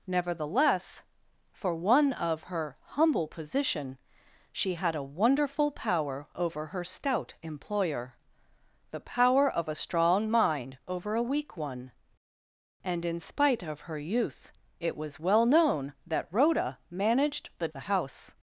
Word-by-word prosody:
Nevertheless, 180 - +1 0.5
for 180 -4 -2
one 250 - +4
of 165 -6 -2
her 160 -6 -5
humble 300 - +2
position, 150 - -2 0.5
she 185 -2 0
had 170 -1 -1
a 150 - -3
wonderful 275 - +2
power 150 - -2
over 165 -3 -2
her 175 +3 -5
stout 245 +8 -2
employer, 155 -5 -3 0.7
the - - -7
power 255 +3 +4
of 170 -10 -2
a 155 - -3
strong 175 +7 +2
mind 145 - +2
over 180 +4 -3
a 230 - +2
weak 285 +2 -2
one, 130 -5 -6 0.9
and 175 -2 -2
in 170 0 -2
spite 275 - +2
of 155 -3 -7
her 155 -1 -6
youth 210 +11 -3 0.3
it 165 -1 -2
was 155 0 -7
well 210 +7 +4
known 255 - +4
that 160 -2 -1
Rhoda 230 - +3
managed 235 +11 +1
the - - -1
the - - -10
house. - - -2
175 Hz, 135 wpm, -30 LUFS, 155-240 Hz, 0.9 s, one